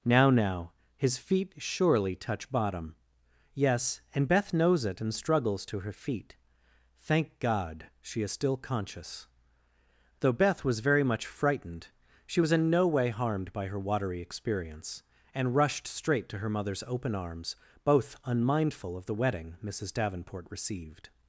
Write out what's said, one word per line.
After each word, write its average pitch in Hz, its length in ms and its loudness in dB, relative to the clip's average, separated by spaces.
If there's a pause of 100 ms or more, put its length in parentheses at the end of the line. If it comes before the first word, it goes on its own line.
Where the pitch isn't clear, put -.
Now, 127 280 6
now, 95 400 2 (260)
his 127 220 0
feet 190 380 -2
surely 110 580 2
touch - 360 -6
bottom. 95 440 -2 (580)
Yes, 131 480 0 (140)
and 139 120 2
Beth 185 240 2
knows 165 320 4
it 98 160 -2
and 110 140 -2
struggles 120 520 0
to 104 140 -6
her 98 120 -6
feet. - 460 -8 (580)
Thank - 440 -2
God, 90 480 -2 (120)
she - 220 -6
is 98 100 -2
still 135 280 -2
conscious." 104 720 -8 (920)
Though 131 120 4
Beth 190 320 2
was 117 160 0
very 143 220 4
much 120 240 0
frightened, 87 600 -2 (380)
she - 140 0
was 160 140 4
in 160 180 4
no 175 160 4
way 135 220 2
harmed 104 440 -2
by 98 140 -4
her 101 120 -6
watery 98 420 -2
experience, 85 840 -6 (300)
and 127 240 -2
rushed 147 320 0
straight 135 400 -2
to 104 100 -8
her 110 100 -4
mother's 101 380 -2
open 123 280 -4
arms, 85 420 -8 (260)
both 139 420 2
unmindful 123 720 0
of 92 100 -10
the 113 80 -4
wetting 90 460 -4
Missus 104 320 -8
Davenport 95 580 -6
received. 85 580 -10 (200)